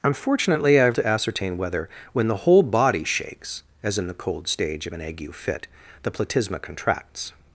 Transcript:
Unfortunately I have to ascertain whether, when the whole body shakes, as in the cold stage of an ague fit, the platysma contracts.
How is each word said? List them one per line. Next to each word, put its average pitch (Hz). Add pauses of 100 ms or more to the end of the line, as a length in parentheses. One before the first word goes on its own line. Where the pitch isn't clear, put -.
Unfortunately 147
I 127
have 120
to 120
ascertain 104
whether, 87 (240)
when 113
the 107
whole 185
body 113
shakes, - (180)
as 101
in 90
the 90
cold 82
stage 78
of 82
an 82
ague 80
fit, - (360)
the -
platysma 101
contracts. - (220)